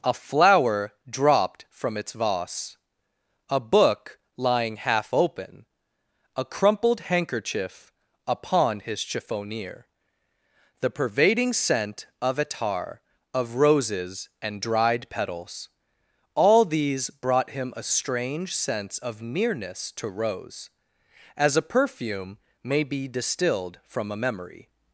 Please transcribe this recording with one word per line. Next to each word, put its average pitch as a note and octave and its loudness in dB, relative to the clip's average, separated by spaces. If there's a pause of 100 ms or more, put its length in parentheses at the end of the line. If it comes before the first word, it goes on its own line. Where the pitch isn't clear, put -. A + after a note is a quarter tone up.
A B2 0
flower C#3 4 (140)
dropped B2+ 2
from A2+ -6
its G#2 -8
vase, G2+ -4 (720)
a C3+ 2
book B2 2 (180)
lying A#2+ 0
half A2+ 0
open, B2 -2 (680)
a C3 -2
crumpled G#3 2
handkerchief A#2+ -4 (340)
upon B2+ 0
his G#2 -6
chiffonier, G#2+ -6 (920)
the B2+ 0
pervading D#3+ 2
scent G#2+ -2 (120)
of B2+ 0
attar F#2+ -4 (300)
of A#2+ -4
roses A2 2 (120)
and G#2 -6
dried A#2 0
petals F#2 -8 (640)
all G#3 6
these D3 0
brought B2+ 0
him B2+ -6
a A2+ -8
strange C#3 -4
sense G#2 -4
of A#2 -8
nearness B2 -4
to - -8
Rose, G2 -6 (680)
as C#3+ 2
a D#3+ 4
perfume G#2 -2 (240)
may C#3+ 0
be C3+ -6
distilled A#2+ -2
from G#2 -4
a G#2 -4
memory. G#2 -6 (240)